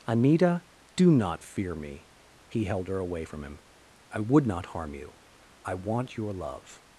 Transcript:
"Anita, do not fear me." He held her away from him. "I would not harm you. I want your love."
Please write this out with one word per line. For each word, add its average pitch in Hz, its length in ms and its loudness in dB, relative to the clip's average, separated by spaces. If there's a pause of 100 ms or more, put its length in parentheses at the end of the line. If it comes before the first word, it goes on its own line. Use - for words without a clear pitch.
"Anita, 160 560 4 (320)
do 180 160 8
not 98 320 2
fear 90 320 -6
me." 73 320 -12 (400)
He 113 180 -2
held 92 220 -4
her 95 100 -4
away 87 280 -4
from 76 220 -10
him. 71 180 -14 (500)
"I 104 100 -4
would 127 260 4
not 85 200 -4
harm 78 300 -10
you. 69 200 -14 (500)
I 92 100 -6
want 110 420 -4
your 104 160 -6
love." 78 480 -12 (180)